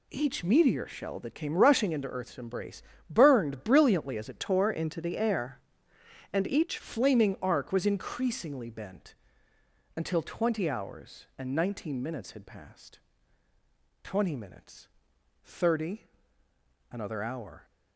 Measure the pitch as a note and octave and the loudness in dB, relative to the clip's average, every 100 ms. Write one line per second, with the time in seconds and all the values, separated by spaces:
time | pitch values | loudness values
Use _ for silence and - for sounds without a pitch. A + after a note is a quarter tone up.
0 | _ - D4+ - E3+ C4+ D4+ C#3+ E2+ - | _ -2 -2 -2 2 4 4 2 -4 -8
1 | E2+ E2+ A#2 - D3 E3 B3+ C#4 F#3+ D3+ | -8 -8 -10 -8 -4 4 6 6 0 -2
2 | B2+ B2 C3 - A#2 A#2 F#2 - - - | -4 -8 -10 -12 -8 -8 -8 -14 -20 -20
3 | - D#3 C#4+ B3+ D3+ C3+ - C#4 C#4+ F3+ | -4 6 8 8 4 -4 4 6 6 4
4 | C#3 A2+ A2+ - - F#3 G3+ - D#3+ E3 | 0 -6 -6 -10 0 2 2 0 -4 -4
5 | E3+ - A3 D#3+ B2 C3 _ _ _ _ | -4 -2 0 0 -4 -10 _ _ _ _
6 | - - - G3 F#3+ C#4+ E4+ - - A3 | -20 -20 -4 -2 2 2 0 -4 -8 0
7 | C4+ B3 G#3 F#3+ F#3 D#3+ C3 F#3+ F#3+ G3+ | 4 6 4 2 0 0 2 0 2 -2
8 | - - B3+ - D#3 C#3 A#2 A2+ G2 F#2 | -4 -4 -4 -4 -8 -8 -8 -8 -12 -12
9 | - _ _ _ _ _ _ _ _ - | -20 _ _ _ _ _ _ _ _ -10
10 | - F3 - - A#3 A3+ E3+ A#2+ G2 D#2+ | -2 -2 -4 -4 -2 0 -2 -2 -6 -12
11 | - - - - B2+ C#3+ F#3+ F#3+ E3 C3 | -18 -20 -20 -10 -4 -2 -2 -4 -6 -4
12 | C#3 D3+ - G#2+ - G2+ D2 - - - | -4 -6 -10 -16 -14 -16 -18 -20 -20 -20
13 | _ _ _ _ _ _ _ _ _ _ | _ _ _ _ _ _ _ _ _ _
14 | - F#3+ G3 C3+ F#2+ F#2+ - - - _ | -4 -2 -2 -4 -8 -14 -20 -20 -20 _
15 | _ _ _ _ - - F3 D#3 D#3+ A3 | _ _ _ _ -20 0 2 2 -2 -8
16 | _ _ _ _ _ _ _ _ _ A#2+ | _ _ _ _ _ _ _ _ _ -8
17 | G#2 G#2+ A2 B2+ G2 C#2 _ _ _ | -6 -4 -6 -6 -10 -16 _ _ _